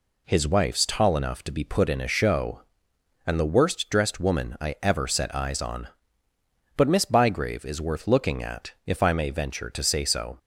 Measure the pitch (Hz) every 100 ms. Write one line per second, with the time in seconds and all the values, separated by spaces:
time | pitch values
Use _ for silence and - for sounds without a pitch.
0 | _ _ - 92 73 98 69 - - -
1 | 107 76 65 65 - 71 73 - 82 69
2 | 64 - 107 78 60 - _ _ _ _
3 | _ _ - 82 78 95 170 - - 104
4 | 107 - 90 82 60 64 76 71 98 80
5 | 65 - 67 67 69 67 60 60 67 _
6 | _ _ _ _ _ _ _ - 135 190
7 | - 117 120 82 62 58 67 76 80 78
8 | - 131 - 65 58 58 - _ - -
9 | 92 82 73 69 71 - 58 - - 76
10 | 69 62 58 62